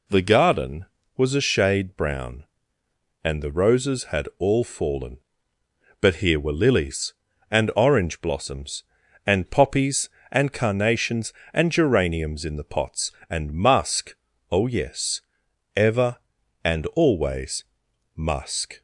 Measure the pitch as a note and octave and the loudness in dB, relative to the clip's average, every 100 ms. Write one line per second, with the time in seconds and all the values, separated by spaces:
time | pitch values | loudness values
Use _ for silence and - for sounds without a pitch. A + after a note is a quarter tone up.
0 | _ G2 F2+ A2+ F3 C3 C2 D2+ F#2 _ | _ 0 4 4 6 2 -4 -8 -14 _
1 | _ - C3 C#3 - - G2 G2 G2 - | _ -2 0 0 0 2 2 2 -2 -4
2 | D2+ C2+ B1 C2 - _ _ _ _ _ | -4 -4 -8 -12 -20 _ _ _ _ _
3 | _ _ E2 D#2 D2 D2+ G2+ B2+ C3+ B2+ | _ _ -4 -2 -4 2 4 4 0 -6
4 | - D#2 C#2 _ F#2+ A2+ A#2+ - D#2 C#2 | -4 -6 -6 _ 0 0 -2 -4 -4 -4
5 | B1 C2 _ _ _ _ _ _ _ _ | -8 -14 _ _ _ _ _ _ _ _
6 | G2+ - F#2 D#2 D2 D2+ A#2 A#2 C#2+ - | 0 2 0 0 -2 2 2 2 0 -8
7 | - _ _ _ _ A2 A2 G2 B2+ C3+ | -10 _ _ _ _ 0 2 4 4 4
8 | F2 - E2+ C#2+ - C#2 C#2 - _ _ | 0 -4 -6 -6 -8 -12 -12 -14 _ _
9 | _ _ - G2 F2 - C3+ C#3 C3+ C3+ | _ _ 0 0 0 2 4 2 -2 -4
10 | - _ _ C3+ C#3 - A2+ G2 G#2+ A#2 | -8 _ _ -2 -2 -2 -2 2 0 0
11 | - A#2+ A2 - - - E3+ D#3+ D#3 A2 | -2 -4 -6 -14 -6 -2 0 2 4 4
12 | F2+ E2 D#2 D2+ D#2+ D2 - - C2 - | 2 0 -4 -4 -8 -8 -6 -4 -4 -6
13 | - _ - E2 D2 D#2 A2 B2+ - - | -8 _ -8 -6 -4 0 4 4 0 -6
14 | - - _ _ _ F2 B2 A2+ C2+ - | -8 -20 _ _ _ 0 0 -2 -6 -6
15 | - - _ _ _ _ _ - A2 A#2 | -6 -6 _ _ _ _ _ 2 2 2
16 | B2 A#2+ _ _ _ _ E2+ D#2+ - - | -2 -4 _ _ _ _ -2 -2 -2 2
17 | D#3+ F2+ C#2+ C2 C2 - _ _ _ _ | 2 2 -2 -4 -8 -10 _ _ _ _
18 | _ - D#2+ C#2 - - - - | _ -8 -4 -4 -6 -10 -10 -14